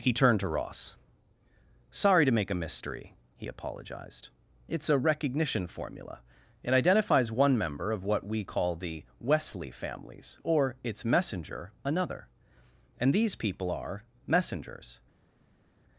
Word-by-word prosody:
He 125 - +3
turned 125 -3 +6
to 95 - -2
Ross. 80 -3 -2 1.0
"Sorry 185 -6 +6
to 130 - +4
make 105 -5 +2
a 100 - -1
mystery," 85 -3 -4 0.2
he - - -9
apologized. - - -9 0.4
"It's 165 -2 0
a 150 - +6
recognition 145 - +1
formula. 75 - -11 0.4
It 125 - 0
identifies 130 - +5
one 135 +3 +4
member 95 -1 -2
of 105 -4 -3
what 105 +1 0
we 110 +1 -3
call 90 -3 -2
the 80 -3 -7 0.2
Wesley 120 - +1
families, - - -8
or 140 -6 +1
its 115 -2 -4
messenger, 105 - 0
another. 150 - -2 0.7
And 135 +4 +3
these 220 -1 +3
people 95 -4 -3
are 100 +4 -6 0.2
messengers. - - -1
115 Hz, 130 wpm, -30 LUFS, 95-145 Hz, 1.0 s, turned